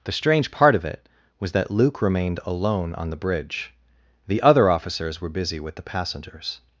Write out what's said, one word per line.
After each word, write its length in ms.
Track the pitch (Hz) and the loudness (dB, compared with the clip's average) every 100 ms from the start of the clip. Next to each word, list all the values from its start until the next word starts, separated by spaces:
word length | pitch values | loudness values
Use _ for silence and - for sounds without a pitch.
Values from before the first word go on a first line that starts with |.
The 80 | - | -8
strange 380 | - 151 156 135 | -4 2 2 0
part 240 | - 147 | 4 6
of 100 | 107 | 6
it 240 | 80 - _ _ _ _ | -2 -10 _ _ _ _
was 120 | 95 | -2
that 180 | 98 - | 0 0
Luke 320 | 104 131 - | 2 2 2
remained 380 | 101 92 90 87 | 0 0 -2 -4
alone 500 | - 90 104 101 85 | -6 -4 -2 -2 -4
on 160 | 85 82 | -6 -8
the 100 | 78 | -6
bridge. 520 | 92 85 71 - - _ _ _ _ _ | -4 -4 -6 -12 -14 _ _ _ _ _
The 160 | - 104 | -4 4
other 280 | 139 143 98 | 6 6 6
officers 520 | 82 87 - 80 78 | 4 -2 -8 -8 -6
were 80 | 85 | -8
busy 300 | 87 85 80 | -4 -6 -6
with 160 | 78 | -10
the 80 | - | -12
passengers. 800 | - 95 87 76 - 80 - - _ _ | -10 -8 -6 -10 -14 -14 -14 -14 _ _